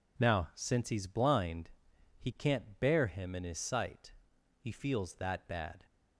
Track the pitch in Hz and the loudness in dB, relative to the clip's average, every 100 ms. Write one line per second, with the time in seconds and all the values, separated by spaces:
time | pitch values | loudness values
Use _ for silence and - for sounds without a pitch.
0 | _ - 120 104 80 - - 123 117 110 | _ 2 4 6 2 -6 0 0 0 -4
1 | 92 113 131 131 87 82 82 - _ _ | -2 2 4 4 2 -4 -10 -18 _ _
2 | - - 127 - 151 131 - 101 131 160 | -20 -8 -8 -2 0 0 -4 -2 2 4
3 | 120 98 92 92 90 82 - 123 98 - | 2 -2 -6 -4 -4 -6 -4 -2 -2 -8
4 | - - _ _ _ _ 120 - 139 127 | -20 -20 _ _ _ _ -10 -6 -2 0
5 | 90 - 92 92 - 87 80 85 - _ | -2 -4 -4 -4 -6 -6 -6 -10 -20 _
6 | _ | _